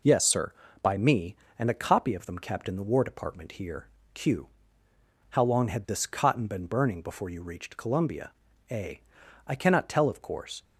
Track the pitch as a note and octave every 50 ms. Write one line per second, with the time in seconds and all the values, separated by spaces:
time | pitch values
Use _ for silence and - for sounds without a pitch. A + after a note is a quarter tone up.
0 | _ C#3+ C#3 G2 - - - G2 D#2 - _ - - - - - - G2 G2 G2
1 | G#2+ D3 C#3+ G2+ E2+ F2+ - _ _ _ _ - A#2 A#2+ A#2 - - - F3+ -
2 | - C3+ G2+ F2 - - F2+ E2+ - - G2+ F2+ - - F#2 F#2+ G2 G#2 A#2+ C3+
3 | A#2+ - - - - D#2 - F2 D#2 - - - G2 E2+ D#2+ C2+ - _ _ _
4 | _ _ _ - - E3 A2+ D#2 B1+ - _ _ _ _ _ _ _ _ _ _
5 | _ _ _ _ _ _ - C3+ A#2+ B2 A#2+ B2 B2 G#2+ F2+ A#2 G2 - G2+ -
6 | - - - - - C#3 - B2 A2+ G2+ G#2 F#2 F2+ E2+ A2 B2 C#3 B2+ F#2+ E2+
7 | D#2+ F#2+ - - G2 F2+ F2 E2+ F2 F2 E2+ E2+ - - - - - A2+ B2 D#3+
8 | E3+ C#3+ E2 C#2+ - - _ _ _ _ _ _ _ _ B2+ A2 F#2+ D2+ C#2 -
9 | _ _ _ - - - - - _ - C3+ - - F#3 F#3 D#3 - - - D3+
10 | D3+ C3+ - - - - E2 C#2 - - - - _ _ _